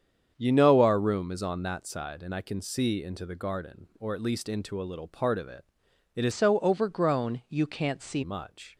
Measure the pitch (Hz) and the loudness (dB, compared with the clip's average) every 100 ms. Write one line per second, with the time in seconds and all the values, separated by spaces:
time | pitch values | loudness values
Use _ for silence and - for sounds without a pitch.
0 | _ _ _ _ 120 131 147 131 117 104 | _ _ _ _ 4 8 10 10 8 6
1 | 104 101 90 90 98 90 90 90 - - | 2 0 -4 -6 -4 -4 -4 -6 -8 -10
2 | 73 76 87 92 - 98 - - 123 101 | -10 -10 -8 -10 -6 -8 -6 -2 0 -2
3 | 82 92 90 87 98 95 76 - 90 _ | -6 -10 -10 -6 -6 -6 -8 -18 -20 _
4 | 110 101 113 117 - 107 98 98 92 85 | -8 -4 -2 -4 -4 -6 -4 -6 -6 -8
5 | 80 - 127 104 67 62 _ _ _ _ | -12 -4 -2 -2 -6 -16 _ _ _ _
6 | _ - 120 - 208 208 180 190 214 175 | _ -2 -2 2 4 4 2 0 -2 0
7 | 165 135 120 120 _ 147 151 - 147 131 | 0 2 -2 -6 _ -4 -2 -2 -4 -4
8 | - 151 131 95 - - - | -6 -6 -4 -8 -10 -18 -20